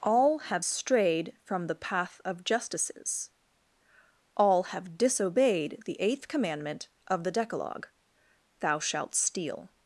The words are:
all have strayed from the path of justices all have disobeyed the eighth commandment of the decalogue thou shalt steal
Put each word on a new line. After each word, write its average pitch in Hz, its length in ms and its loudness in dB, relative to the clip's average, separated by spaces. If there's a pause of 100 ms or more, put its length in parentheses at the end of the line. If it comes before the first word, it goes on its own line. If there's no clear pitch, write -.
all 262 360 4
have 175 260 -4
strayed 170 680 2 (100)
from 180 240 -2
the 160 80 -2
path - 500 -4
of 180 200 -6
justices - 840 -4 (1040)
all 190 280 6
have 180 340 -10
disobeyed 208 880 2
the - 160 -6
eighth 240 280 0
commandment 151 600 -4 (180)
of 185 160 0
the 180 80 0
decalogue 202 580 -4 (720)
thou 151 180 0
shalt - 360 -4
steal - 560 -2 (140)